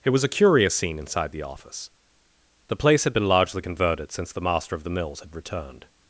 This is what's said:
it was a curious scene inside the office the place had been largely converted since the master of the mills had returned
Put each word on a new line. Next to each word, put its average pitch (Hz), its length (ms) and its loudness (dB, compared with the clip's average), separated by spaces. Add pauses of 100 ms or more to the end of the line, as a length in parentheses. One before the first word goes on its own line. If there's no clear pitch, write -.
it 131 80 2
was 135 120 4
a 139 60 0
curious 156 440 4
scene 82 240 -4
inside 76 340 -4
the 76 120 -10
office - 480 -14 (760)
the - 80 -4
place 151 280 4
had 131 100 -2
been 110 140 0
largely 92 360 4
converted 82 520 -2
since 87 200 -8
the 92 100 -8
master 87 340 -2
of 78 80 -12
the 85 60 -8
mills 82 300 -6
had 76 140 -20
returned 76 520 -12 (240)